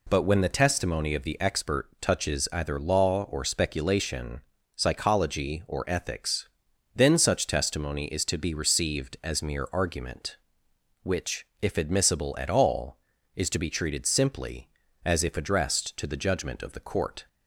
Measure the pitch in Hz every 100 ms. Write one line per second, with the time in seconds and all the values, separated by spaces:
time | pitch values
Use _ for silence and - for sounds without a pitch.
0 | - 98 90 101 92 - 139 - 90 80
1 | 78 76 64 76 95 - - 71 - _
2 | - 90 - 71 - 87 80 71 78 95
3 | 95 95 101 67 67 - 90 78 78 101
4 | - 64 60 60 _ _ _ - 85 78
5 | 104 107 80 78 69 78 - 69 - 87
6 | - 60 - - - _ _ _ _ -
7 | 135 165 - 87 - 73 - 78 73 73
8 | 73 78 - 82 87 76 78 - 80 73
9 | 67 - 80 76 78 71 65 90 92 69
10 | 62 - - - _ _ _ _ _ _
11 | 90 90 - - - _ 101 - 76 95
12 | 92 80 71 67 71 107 110 60 64 -
13 | _ _ _ - 92 82 80 - 82 71
14 | - - 135 - 62 60 - _ _ _
15 | 87 85 85 - 73 98 73 - - -
16 | 76 71 95 92 73 60 - - - 101
17 | 71 - - _